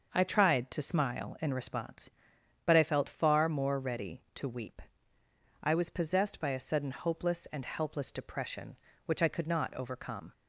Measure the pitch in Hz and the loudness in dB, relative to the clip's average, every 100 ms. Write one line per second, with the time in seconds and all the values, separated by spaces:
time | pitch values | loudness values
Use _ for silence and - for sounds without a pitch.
0 | _ - 185 - 190 135 123 - 143 165 | _ 0 2 6 6 4 2 0 2 2
1 | 131 120 - - 147 131 - 123 - - | 0 -2 -8 -4 -2 -2 -2 -4 -8 -12
2 | - _ _ _ _ _ - 165 151 147 | -16 _ _ _ _ _ 6 6 6 2
3 | 139 - 156 151 160 147 135 139 131 117 | 0 2 4 4 2 0 0 -2 -2 -4
4 | 98 - _ - 135 120 110 - - _ | -6 -10 _ -8 -6 -6 -10 -12 -18 _
5 | _ _ _ _ _ _ 151 165 170 - | _ _ _ _ _ _ 0 0 0 -2
6 | 160 185 202 - 147 131 - 151 143 - | 0 2 0 -2 -4 -2 0 0 -2 -2
7 | 170 160 175 175 - 147 127 - 156 - | -2 0 -2 -2 -4 -6 -6 -4 -2 -2
8 | 135 - - - 131 - 110 113 _ _ | -2 -4 -8 -6 -6 -8 -10 -14 _ _
9 | - 160 165 - 151 165 131 - 127 127 | -4 2 2 0 -2 -2 -2 -6 -8 -8
10 | - 107 - _ | -8 -8 -10 _